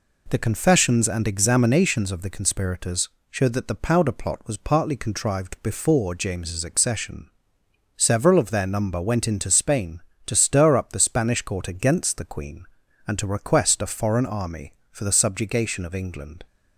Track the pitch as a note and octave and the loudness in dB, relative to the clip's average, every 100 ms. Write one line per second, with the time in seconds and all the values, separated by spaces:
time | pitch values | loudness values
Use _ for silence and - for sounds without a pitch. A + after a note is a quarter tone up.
0 | _ _ - B2+ A#2 G#2+ - F3+ - A#2+ | _ _ -4 -2 0 2 4 6 6 2
1 | A2 G#2+ A2 G2 G#2 B2 A#2+ C#3+ F#3+ - | 2 0 -2 0 2 4 4 4 2 0
2 | F#2+ F#2 F#2+ - G2 - F#2+ F2+ F#2 F2+ | -2 -4 -8 -2 -2 -2 -4 -4 -4 -4
3 | - _ _ - C3 B2 - A2 - E3 | -6 _ _ 0 0 0 -6 -6 2 4
4 | C3+ - - - - G#2+ - D3+ D#3 C3 | 2 -2 -6 -6 -8 -10 0 0 0 -4
5 | A2+ G2+ A2 F#2+ F#2 - A2+ - - D3+ | -4 -2 -2 -4 -6 -6 -6 -2 2 2
6 | F#2 F2 G2+ F2 E2 E2+ E2 - B2+ G#2+ | 2 -4 -4 -4 -6 -8 -4 -2 0 -2
7 | - - - _ _ _ _ _ _ - | -6 -12 -16 _ _ _ _ _ _ -2
8 | - A#2 D#3+ F#3 A2 G#2 F#2+ G2+ G2+ F2 | 0 4 6 6 2 -2 0 0 -2 -2
9 | F#2 A#2+ A2+ G2+ G2 - - C#3 F2 F2 | 0 0 0 -4 0 0 2 -2 -2 -12
10 | - _ - - - C#3 D#3+ B2 - G2 | -18 _ -4 0 4 6 6 4 0 -2
11 | - B2 A2+ A#2+ - F#2+ F#2 F2+ B2+ E3+ | 0 2 0 -2 -4 -6 -6 0 2 2
12 | - - E2 - C#2+ D2 F2+ _ _ _ | -2 -6 -8 -8 -10 -12 -20 _ _ _
13 | - G#2 G2 G2+ - D3 - - G2+ - | -6 -4 -2 -4 2 2 2 0 -2 -2
14 | A2 A#2 B2+ G#2 F2 D#2+ C#2+ _ _ - | 0 0 0 -4 -6 -8 -12 _ _ -6
15 | G2+ - A2 F#2+ G#2+ A#2+ A2+ - F2 F#2+ | 0 2 0 -2 -2 -2 -2 -6 -6 -6
16 | F#2 E2 D2 D2+ - _ _ | -8 -10 -14 -16 -20 _ _